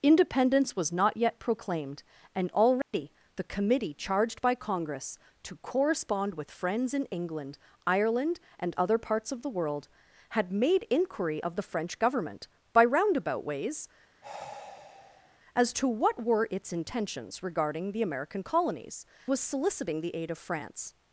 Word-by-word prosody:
Independence 275 -4 +6
was 175 -4 0
not 190 +5 +3
yet 230 0 +1
proclaimed, 165 - -4 0.3
and 185 -1 -1
already 230 - +3 0.2
the 185 - -5
committee 200 - 0
charged 205 +8 -1
by 250 0 +4
Congress 170 - -4 0.2
"to - - -11
correspond 245 -8 0
with 150 -3 -9
friends 230 +9 -2
in 275 -1 0
England, 155 -6 -6 0.3
Ireland, 230 - +2 0.2
and 175 -1 -3
other 200 +5 +3
parts 220 0 -2
of 260 -3 -7
the 285 -3 -5
world," 145 -4 -3 0.4
had 215 -5 -1
made 330 - +3
inquiry 185 - 0
of 175 +1 -5
the 205 - -1
French 170 -2 -5
government, 230 +2 0 0.2
by 230 0 +10
roundabout 320 - +2
ways, 150 - -4 1.7
as 245 0 +7
to 265 +1 +1
what 340 - +1
were 225 -1 +3
its 190 +1 -3
intentions 185 +4 -5
regarding 165 +1 -2
the 220 +3 -4
American 195 - -3
colonies, 330 - -1 0.3
was 275 - +4
soliciting 270 - +2
the 170 - -5
aid 165 0 -5
of 165 - -4
France. - - -6
210 Hz, 145 wpm, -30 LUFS, 170-255 Hz, 1.7 s, by